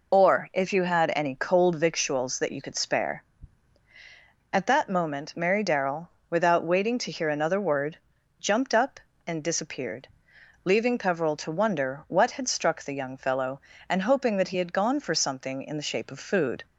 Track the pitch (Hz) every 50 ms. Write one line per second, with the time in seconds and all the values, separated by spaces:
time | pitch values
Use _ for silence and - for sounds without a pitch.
0 | _ _ 190 196 190 170 151 - 170 - - 185 190 180 208 190 180 180 175 170
1 | 165 - - - 151 139 131 - - - 185 180 180 180 170 147 165 165 - -
2 | - - 147 127 123 127 - - - - - 165 - - - - - - 147 120
3 | 98 73 - - _ _ _ _ - - _ _ _ _ _ _ _ _ _ -
4 | - - - - - _ _ _ _ _ - 190 185 - 254 302 - - 190 180
5 | 170 156 143 139 151 - - 170 170 175 196 208 214 185 151 143 135 139 139 156
6 | 175 _ _ _ _ _ 170 170 175 175 170 170 - 165 180 190 196 226 247 240
7 | - - 160 - 170 156 147 147 151 165 185 202 202 170 147 139 143 151 165 -
8 | _ _ _ _ _ _ _ _ - - 202 233 269 - - 220 254 - _ -
9 | _ _ _ _ _ - 170 160 147 170 160 - 165 _ - - 131 - 92 127
10 | - - - _ _ _ _ - - - _ _ _ 175 190 226 220 247 247 226
11 | - 190 175 165 165 156 151 - - 170 156 170 214 226 190 147 135 131 135 147
12 | - _ 160 180 226 247 - - 254 - - - - 170 160 - - - 139 139
13 | 131 127 131 - - 135 131 135 131 131 135 - _ _ - - - _ 180 185
14 | 185 220 277 269 - 240 208 190 185 - 190 180 180 175 - 190 196 233 277 294
15 | - - 165 - - 147 135 131 - 135 135 135 - - 151 151 147 - - 120
16 | 110 - 131 - - - 214 190 151 120 92 87 - _ _